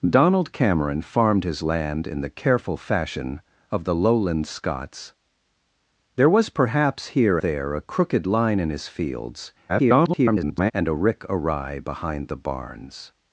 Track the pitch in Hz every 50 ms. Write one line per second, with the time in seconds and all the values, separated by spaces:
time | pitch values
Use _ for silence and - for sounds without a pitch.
0 | - - - 127 147 175 190 190 170 - - - 131 107 90 80 73 71 71 76
1 | 78 - - 120 113 107 107 98 87 90 78 - 82 78 82 82 78 76 76 78
2 | - - 71 73 69 71 _ - - 139 127 120 - - 80 - - - 110 90
3 | 80 - - - 64 64 71 85 _ _ _ _ _ _ - 95 82 90 87 85
4 | 90 110 117 117 101 90 82 80 76 - - - - 85 71 65 67 - - -
5 | - - _ _ _ _ _ _ _ _ _ _ _ _ _ _ _ _ _ _
6 | _ _ _ - 127 156 185 226 220 - _ - 131 117 110 147 151 139 - -
7 | - - - 139 117 104 90 80 - 87 76 71 69 71 73 76 - - - -
8 | 175 - - 110 82 92 104 113 117 113 107 98 87 80 76 71 - - - -
9 | 85 71 64 57 58 58 - - - - _ _ _ - 90 113 135 117 123 135
10 | 165 165 175 - 131 117 110 92 78 73 - - 92 110 - 101 82 80 78 76
11 | 92 110 110 _ - - 101 90 73 80 78 71 67 69 71 69 65 73 71 -
12 | - 82 76 71 71 - 73 67 69 71 67 65 62 - 62 55 60 67 - -
13 | - - _ _ _ _